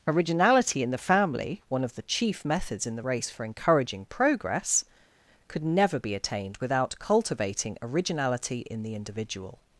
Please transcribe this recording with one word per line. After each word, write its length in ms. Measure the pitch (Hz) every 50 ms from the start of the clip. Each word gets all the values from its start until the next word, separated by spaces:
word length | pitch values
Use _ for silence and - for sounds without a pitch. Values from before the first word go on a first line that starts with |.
| _
Originality 720 | - 151 170 175 160 165 170 180 220 262 262 240 - - 139
in 80 | 123 120
the 80 | 127
family, 640 | 123 - - 185 196 208 175 123 117 110 - 170 - _ _
one 140 | 135 127 131
of 100 | 127 -
the 80 | -
chief 420 | - - - - 233 220 185 - -
methods 440 | 147 151 180 - - 120 95 -
in 80 | 120 113
the 80 | 117
race 280 | 117 131 127 117 - -
for 140 | - - 117
encouraging 600 | 110 107 - - - 165 147 131 - 104 95 98
progress, 800 | _ - - 254 294 294 214 - 90 104 175 - - - - - _ _ _ _ _ _ _ _ _ _ _ _ _
could 160 | - 160 151
never 340 | 160 165 190 202 185 170 123
be 160 | - 107 101
attained 440 | 98 - - 117 101 98 95 98 -
without 360 | 127 123 135 131 131 - - -
cultivating 760 | - - 208 226 220 - 143 - 107 98 98 - - 110 98 -
originality 800 | - 117 131 170 180 - 170 151 139 127 123 120 - - 127 120 - -
in 140 | - 113
the 120 | 107 110 110
individual. 680 | 104 104 107 104 113 110 - - 98 95 - - _ _ _ _